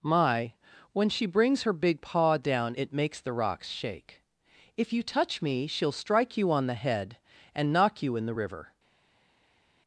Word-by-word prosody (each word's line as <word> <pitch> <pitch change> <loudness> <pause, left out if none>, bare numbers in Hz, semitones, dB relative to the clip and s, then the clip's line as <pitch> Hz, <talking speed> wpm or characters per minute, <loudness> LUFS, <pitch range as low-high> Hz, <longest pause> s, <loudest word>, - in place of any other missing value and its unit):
My, 145 -8 +2 0.4
when 205 +2 +3
she 225 +2 0
brings 235 +8 +4
her 220 -3 +2
big 170 -3 +1
paw 160 -2 +3
down 120 -5 -1
it 135 0 -4
makes 150 +2 -2
the 125 - -6
rocks 115 -2 -2
shake! - - -8 0.5
If 230 0 -2
you 235 - +1
touch 295 - -1
me 135 -3 -1
she'll 155 -1 -1
strike 230 - +1
you 190 -6 +3
on 140 -4 +2
the 125 - -2
head, 115 -3 -3 0.4
and 145 +1 +1
knock 200 -1 +4
you 125 -4 -1
in 115 0 -3
the 115 - -4
river." 110 -4 -7
150 Hz, 175 wpm, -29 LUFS, 125-210 Hz, 0.5 s, brings